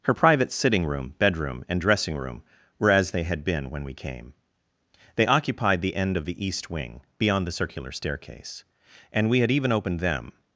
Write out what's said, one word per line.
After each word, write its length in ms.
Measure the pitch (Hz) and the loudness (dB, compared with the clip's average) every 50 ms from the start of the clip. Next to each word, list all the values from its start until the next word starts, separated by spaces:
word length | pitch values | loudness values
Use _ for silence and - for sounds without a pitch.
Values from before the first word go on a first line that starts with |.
| _ | _
Her 100 | - | 0
private 420 | 123 - - 165 156 135 127 - | 2 4 6 6 6 4 2 -2
sitting 340 | - - - 131 110 92 85 | -2 0 2 2 4 4 2
room, 280 | 76 71 69 65 65 78 _ | 0 -2 -4 -6 -8 -2 _
bedroom 460 | 104 101 87 80 76 69 64 62 - - | 2 2 2 0 -4 -4 -6 -8 -6 -2
and 120 | 87 90 | -2 0
dressing 360 | 82 101 107 101 - 90 78 | 4 2 2 2 0 -6 -6
room 260 | 71 65 65 60 60 _ _ _ _ _ _ _ _ | -6 -6 -8 -10 -14 _ _ _ _ _ _ _ _
were 120 | 110 107 | 4 6
as 200 | 98 98 92 - | 6 6 4 2
they 140 | - 90 82 | -2 -2 -2
had 180 | 85 87 76 | -2 -4 -2
been 280 | 76 90 87 76 67 65 | -2 -2 -2 -2 -4 -6
when 120 | 71 73 | -8 -8
we 120 | 71 67 67 | -8 -8 -10
came. 400 | - - 71 65 60 58 64 - _ _ _ _ _ _ _ _ _ _ _ _ _ _ _ _ | -10 -10 -10 -10 -10 -14 -18 -20 _ _ _ _ _ _ _ _ _ _ _ _ _ _ _ _
They 100 | - 113 | 0 2
occupied 540 | 98 131 151 - - 127 - 120 101 98 87 | 4 4 2 2 -2 -4 0 2 2 2 2
the 160 | 87 92 - | 0 -2 0
end 200 | 95 95 95 92 | 0 0 0 0
of 80 | 85 73 | -2 -2
the 200 | 85 - - 101 | -4 -6 -4 -4
east 260 | 95 90 - - - | -4 -4 -6 -8 -8
wing, 300 | 82 78 67 58 57 64 _ _ _ _ | -6 -6 -6 -8 -12 -18 _ _ _ _
beyond 280 | 110 107 98 98 92 | 0 2 2 2 0
the 40 | 85 | -2
circular 420 | - - 95 85 - - 65 65 | -2 -4 -4 -4 -4 -12 -12 -10
staircase, 760 | - - - 78 71 69 - - 58 - - - - - _ _ _ _ _ _ - - - _ | -12 -6 -6 -4 -6 -6 -8 -16 -18 -16 -16 -16 -18 -18 _ _ _ _ _ _ -20 -20 -20 _
and 200 | - 113 107 110 | -2 0 2 2
we 100 | 123 127 | 2 2
had 100 | 120 113 | 2 2
even 220 | 127 143 131 127 | 2 0 2 0
opened 280 | 117 107 95 95 90 82 | 0 0 0 -2 -2 0
them. 320 | 87 90 78 64 58 - _ _ _ _ _ | 0 -2 -2 -2 -6 -12 _ _ _ _ _